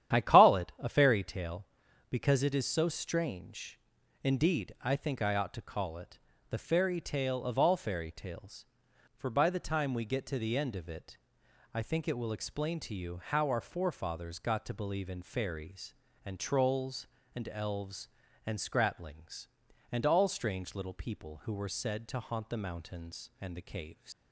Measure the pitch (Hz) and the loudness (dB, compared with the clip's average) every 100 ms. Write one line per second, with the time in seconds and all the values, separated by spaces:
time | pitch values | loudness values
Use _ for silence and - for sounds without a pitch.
0 | _ 120 - 175 208 98 87 - 127 - | _ 0 10 12 12 10 0 -6 0 6
1 | 139 107 95 95 85 87 - _ _ _ | 6 6 0 -4 -4 -6 -10 _ _ _
2 | _ 123 - 139 139 139 - - 165 - | _ -2 2 2 2 0 0 0 0 -2
3 | - 165 160 92 90 - - - _ _ | -2 -2 -2 -6 -10 -12 -14 -16 _ _
4 | _ _ 135 131 165 151 92 - 123 139 | _ _ 0 4 4 2 -2 -6 -2 0
5 | 151 131 104 101 95 - - 107 92 82 | -2 0 0 2 -2 -6 -6 -4 -4 -6
6 | 87 - _ _ _ - - 170 190 175 | -12 -18 _ _ _ -6 0 2 2 -2
7 | - 147 131 131 123 117 160 185 - 87 | -2 -2 0 -2 -2 4 4 4 0 -2
8 | 80 - 92 87 - - - _ _ _ | -4 -8 -8 -8 -12 -18 -20 _ _ _
9 | _ _ 131 117 165 180 - 160 139 123 | _ _ -2 2 2 0 -2 -2 0 -2
10 | 110 131 - 131 110 123 143 95 82 80 | -2 -4 -2 -4 -2 -2 -2 -6 -8 -10
11 | - - _ _ _ _ - 117 - 165 | -12 -20 _ _ _ _ -8 -6 -2 -2
12 | 160 123 117 110 - - 156 170 - 98 | -2 -4 -2 -4 -4 -4 -2 -4 -6 -6
13 | 87 87 - 151 151 117 - 180 185 - | -4 -6 -2 0 2 0 -2 -2 -2 0
14 | 90 82 85 82 - 110 - 104 101 98 | -4 -4 -6 -6 -2 -2 -2 -4 -2 -2
15 | 92 90 - 131 101 80 80 95 - _ | -4 -6 -4 -2 -2 -4 -8 -12 -16 _
16 | _ _ 101 95 - 139 131 135 131 - | _ _ -10 -8 -2 2 2 0 -4 -8
17 | - _ _ 123 113 107 107 101 98 98 | -14 _ _ -8 -8 -4 -4 -4 -6 -10
18 | - _ _ _ - 104 - 127 107 - | -14 _ _ _ -6 -4 0 2 2 0
19 | 82 73 82 - - _ _ _ _ 120 | -12 -14 -16 -16 -16 _ _ _ _ 0
20 | 143 170 196 - 110 92 90 98 92 - | 4 4 2 0 -2 -2 -6 -6 -6 -6
21 | - 104 78 78 - 101 101 - 117 107 | -6 -6 -8 -10 -6 -4 -4 -4 -4 -4
22 | 113 127 - 113 107 113 98 85 - 87 | -4 -8 -4 -6 -4 -4 -4 -6 -8 -10
23 | 85 - - _ 95 87 - 98 78 - | -10 -12 -16 _ -8 -8 -8 -8 -8 -14
24 | - - _ | -20 -20 _